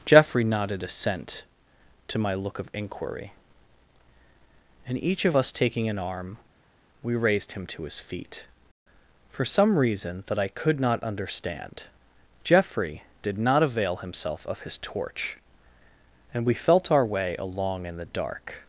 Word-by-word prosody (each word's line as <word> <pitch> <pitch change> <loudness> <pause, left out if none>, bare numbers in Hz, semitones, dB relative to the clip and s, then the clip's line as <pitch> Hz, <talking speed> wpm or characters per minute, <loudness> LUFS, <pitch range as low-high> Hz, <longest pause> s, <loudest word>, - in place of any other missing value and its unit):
Jeffrey 155 -6 +9
nodded 105 -3 -1
assent 90 - -1 0.6
to - - -2
my 105 -3 0
look 95 +1 -5
of - - -7
inquiry 105 -1 -7 1.5
and 125 0 -3
each 185 +4 0
of 175 -7 +5
us 130 -1 +5
taking 115 -2 +1
an 105 -3 -3
arm, 90 +3 -7 0.7
we 120 0 -1
raised 115 -3 +2
him 95 - -8
to - - -7
his - - -1
feet. - - -10 0.9
For 135 - -2
some 200 - +5
reason 100 -7 0
that 105 - -1
I 100 - +1
could 155 +6 0
not 120 -3 +2
understand, 110 -3 -5 0.6
Jeffrey - - +3 0.2
did 105 -1 -3
not 130 +7 +5
avail 115 - +1
himself 90 -2 -4
of - - -6
his - - -2
torch, - - -4 1.0
and 120 0 -2
we 120 - +5
felt 175 +8 +5
our 145 -4 +7
way 95 -5 -2
along 95 -1 -4
in 85 -1 -9
the 85 -1 -9
dark. - - -6
110 Hz, 150 wpm, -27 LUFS, 95-125 Hz, 1.5 s, Jeffrey